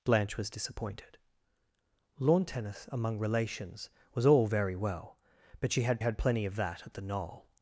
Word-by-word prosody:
Blanche 110 -4 +3
was 105 -1 -4
disappointed. - - -8 1.0
Lawn 160 +7 +5
tennis 120 - -8
among 115 -4 -2
relations 110 0 -3 0.2
was 120 - +1
all 140 -6 +9
very 105 -3 0
well, 95 -3 -5 0.4
but - - -1
she 130 - +3
had 120 -1 +1
had 115 -1 -1
plenty 120 -5 +2
of 100 0 -5
that 95 -6 -3
at - - -17
the - - -9
Knoll. 100 -3 -6
110 Hz, 165 wpm, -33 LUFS, 100-120 Hz, 1.0 s, all